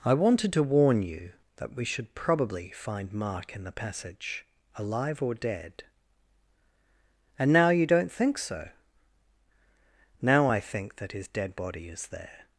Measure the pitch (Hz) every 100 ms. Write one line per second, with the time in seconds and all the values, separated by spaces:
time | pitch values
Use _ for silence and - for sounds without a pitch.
0 | 117 139 208 240 208 160 143 143 143 113
1 | 90 82 87 - _ - - 127 120 -
2 | 113 - - 165 117 92 90 - - 101
3 | 95 104 104 92 - 98 92 - 107 -
4 | - - - - _ _ _ - 104 113
5 | 139 151 127 117 120 95 80 - - _
6 | _ _ _ _ _ _ _ _ _ _
7 | _ _ _ - 135 165 170 175 160 170
8 | 180 - 262 277 - 85 - _ _ _
9 | _ _ _ _ _ _ _ _ _ _
10 | _ _ 123 139 139 107 - 107 98 -
11 | 101 101 95 107 95 92 90 87 82 82
12 | - 85 82 - -